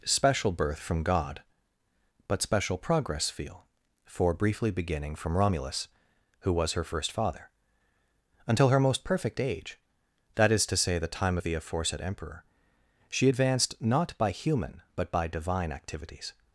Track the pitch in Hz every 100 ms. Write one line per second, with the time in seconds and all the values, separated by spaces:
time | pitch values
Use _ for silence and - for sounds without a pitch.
0 | - - 139 131 107 87 76 73 - 85
1 | 80 90 71 - _ _ _ _ _ _
2 | _ _ - 98 - 107 - 90 - 165
3 | 131 76 - - - - _ _ _ _
4 | - - 87 82 107 107 117 92 85 76
5 | 73 76 80 87 101 82 65 - - _
6 | _ _ _ _ 95 85 80 87 80 78
7 | - - 107 - - _ _ _ _ _
8 | _ _ _ _ - 113 135 135 135 123
9 | - 185 110 - 127 92 - - _ _
10 | _ _ _ - 107 107 - 95 - 87
11 | 82 - 95 90 85 80 - 82 82 -
12 | 85 104 78 85 _ _ _ _ _ _
13 | _ - 131 127 131 127 - - 113 131
14 | 175 - 107 - 156 143 71 - _ -
15 | - 87 82 80 82 92 85 69 - 78
16 | 76 - - _ _